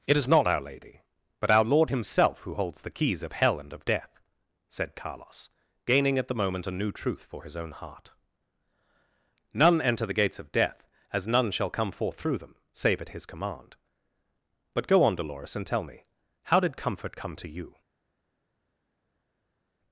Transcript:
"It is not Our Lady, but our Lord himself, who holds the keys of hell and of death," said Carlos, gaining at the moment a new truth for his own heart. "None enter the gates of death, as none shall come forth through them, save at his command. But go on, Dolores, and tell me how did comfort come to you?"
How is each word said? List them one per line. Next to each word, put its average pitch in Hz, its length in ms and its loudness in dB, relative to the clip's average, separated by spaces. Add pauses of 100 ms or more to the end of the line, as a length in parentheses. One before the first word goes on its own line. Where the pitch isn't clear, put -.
"It 147 100 4
is 131 100 0
not 139 200 6
Our 82 140 4
Lady, 69 400 -14 (380)
but - 120 2
our 110 120 8
Lord 143 280 4
himself, 127 520 2
who 85 140 -8
holds 90 280 -4
the - 80 -8
keys 98 320 -2
of 80 100 -8
hell 113 260 0
and 71 140 -14
of 78 120 -14
death," - 360 -4 (480)
said - 260 -6
Carlos, - 540 -14 (360)
gaining 139 320 2
at 127 120 -2
the 123 100 -2
moment 92 280 0
a 95 40 -2
new 98 220 -2
truth - 320 -4
for - 180 -14
his 76 140 -10
own 82 160 -6
heart. - 400 -16 (1400)
"None 160 280 4
enter 120 260 0
the 98 60 -6
gates 104 260 0
of 73 140 -14
death, - 340 0 (240)
as 98 160 -2
none 117 240 2
shall 95 200 -2
come 107 200 -2
forth - 260 -4
through 147 200 -2
them, 76 180 -12 (180)
save - 280 2
at - 80 -8
his - 160 -10
command. 82 500 -8 (1000)
But 120 140 -4
go 185 160 6
on, 107 140 4
Dolores, 73 400 -6
and 101 100 -4
tell 110 160 -2
me 67 200 -14 (400)
how 180 180 2
did 170 160 -2
comfort - 400 -6
come 85 180 -8
to - 140 -12
you?" 80 260 -10 (2250)